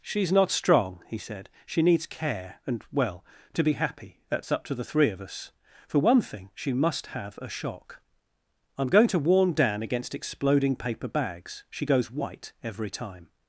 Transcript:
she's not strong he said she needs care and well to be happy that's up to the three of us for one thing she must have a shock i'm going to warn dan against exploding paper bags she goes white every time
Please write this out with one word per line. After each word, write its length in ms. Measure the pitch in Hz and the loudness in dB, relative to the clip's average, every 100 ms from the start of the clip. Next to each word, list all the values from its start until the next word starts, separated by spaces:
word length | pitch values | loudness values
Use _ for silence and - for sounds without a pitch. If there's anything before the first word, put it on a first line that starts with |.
she's 300 | - 208 175 | -4 -2 4
not 200 | 196 190 | 4 4
strong 520 | - - 147 92 90 - | 0 4 4 4 -8 -10
he 100 | 110 | -10
said 320 | - 101 95 _ | -8 -12 -12 _
she 160 | - - | -6 2
needs 240 | 165 165 | 4 4
care 540 | - - 156 104 92 - - | 0 -6 -4 -4 -8 -12 -6
and 180 | 117 - | -6 -2
well 320 | 143 113 87 _ - _ | 0 0 -2 _ -20 _
to 100 | - | 0
be 80 | 151 | 0
happy 460 | 143 151 - 101 _ _ | 0 -4 -6 -18 _ _
that's 240 | - - | -6 -2
up 120 | 147 - | -4 -4
to 80 | |
the 100 | 123 | -6
three 260 | 120 156 135 | -2 2 2
of 100 | 95 | 2
us 320 | 95 - - _ _ - _ | -12 -12 -16 _ _ -20 _
for 100 | 147 | 2
one 240 | 170 262 | 4 4
thing 280 | - 104 92 | 2 -12 -14
she 180 | - 143 | -8 -4
must 360 | 123 160 - - | 0 0 -2 -8
have 300 | 127 101 - | -8 -8 -10
a 60 | 127 | -10
shock 520 | - 135 92 - - _ _ _ _ _ _ _ - | -8 -8 -8 -16 -20 _ _ _ _ _ _ _ -4
i'm 100 | 131 | 4
going 200 | 190 233 | 6 6
to 100 | 180 | 2
warn 340 | 143 190 185 | 4 4 4
dan 300 | 156 120 104 | 4 2 0
against 320 | 110 123 123 | -2 -4 -4
exploding 640 | - - - 139 143 135 127 | -10 -10 -2 2 4 2 0
paper 320 | 123 113 120 | -4 -6 -4
bags 560 | 151 110 87 - - _ | -4 -4 -8 -14 -18 _
she 140 | - | -8
goes 260 | 147 135 113 | 2 2 2
white 420 | 131 110 - - _ | -4 -6 -8 -18 _
every 280 | 117 104 107 | -10 -6 -6
time 400 | - 107 90 85 _ | -6 -10 -12 -20 _